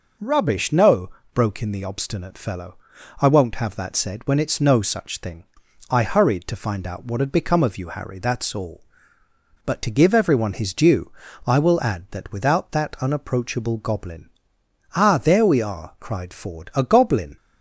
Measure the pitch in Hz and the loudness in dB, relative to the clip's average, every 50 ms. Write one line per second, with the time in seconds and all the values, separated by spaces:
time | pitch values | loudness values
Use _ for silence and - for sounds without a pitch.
0 | _ _ _ _ 208 233 294 302 214 135 104 92 - - 147 165 202 208 139 92 | _ _ _ _ -6 0 0 0 2 0 -2 -2 -2 0 4 6 6 6 6 4
1 | 90 - - _ _ _ _ 123 117 107 - - 117 107 101 98 98 95 98 - | -2 -10 -14 _ _ _ _ 2 2 2 0 -4 -6 -4 -4 -6 -6 -6 -4 -6
2 | - - - 98 90 95 - - - 113 95 90 87 87 - - _ _ _ - | -4 -4 -4 -8 -8 -12 -14 -10 -8 -6 -6 -6 -10 -12 -16 -20 _ _ _ -20
3 | - - - - 147 139 143 151 131 117 - - 120 104 - - 92 95 - - | -20 -20 -4 2 4 6 6 6 4 4 -2 -4 -4 -4 -4 -6 -8 -4 -2 -2
4 | - 101 92 110 - - 139 143 156 147 - - 147 143 131 117 101 - - 87 | -2 -2 -8 -6 -2 0 0 0 2 0 0 2 4 4 4 4 4 2 0 -2
5 | _ - - - - 92 82 82 - _ _ - _ _ _ - - - 123 123 | _ -10 -10 -8 -8 -10 -12 -12 -20 _ _ -20 _ _ _ -20 -8 -2 0 0
6 | 110 - - 208 208 139 101 85 - - - - - 110 104 98 92 90 90 - | 0 2 2 2 4 4 2 -2 -6 -10 -10 -6 -6 -6 -4 -4 -6 -8 -10 -10
7 | - 113 117 120 139 139 - 170 - - 175 175 151 113 - - 87 - - 98 | -8 -8 -4 -4 -4 0 0 -2 0 2 2 2 2 0 0 -6 -12 -10 -10 -12
8 | 95 98 95 95 98 123 123 - - - - 101 92 85 82 - - _ _ _ | -12 -12 -12 -6 -4 -4 -2 0 -2 -2 -2 -2 -6 -8 -12 -18 -20 _ _ _
9 | _ _ _ _ _ _ _ _ _ _ _ _ _ - 127 - - 120 104 127 | _ _ _ _ _ _ _ _ _ _ _ _ _ -6 -4 -4 -4 -2 4 4
10 | 156 190 220 226 202 - 151 117 113 104 92 - 110 95 - - 151 175 147 87 | 4 6 4 2 4 4 2 2 2 -2 -2 -4 -4 -4 0 2 4 4 4 2
11 | - - - - - - - - - - 123 143 151 175 170 - - 117 98 87 | -2 -8 -16 -20 -20 -20 -20 -8 -2 0 2 2 4 2 2 2 0 -4 -4 -6
12 | 90 - - 101 - - - 101 104 135 156 180 - _ - 151 151 - - - | -10 -12 -12 -12 -10 -10 -10 -2 0 0 0 0 -2 _ -4 -4 -4 -4 -6 -6
13 | 131 131 147 143 _ - 127 123 120 - - 123 107 117 113 110 - - 107 101 | -4 -4 -4 -4 _ -2 -2 -2 -2 -4 -6 -6 -4 -4 -6 -4 -4 -4 -4 -4
14 | - 90 82 80 82 - _ _ _ _ _ _ _ _ _ _ _ _ - 175 | -6 -10 -12 -14 -16 -20 _ _ _ _ _ _ _ _ _ _ _ _ -2 2
15 | 202 214 185 131 - 151 180 214 226 202 151 120 107 104 95 82 82 - _ _ | 2 4 2 2 2 2 4 4 4 4 4 2 0 -2 -6 -8 -12 -16 _ _
16 | - - 95 92 90 90 - - - 98 85 80 82 - - 139 131 - 214 240 | -8 -8 -6 -6 -8 -10 -12 -10 -10 -10 -10 -10 -16 -4 -4 -4 0 4 4 4
17 | 254 208 147 107 82 69 65 _ _ _ _ _ | 4 4 0 -2 -2 -8 -14 _ _ _ _ _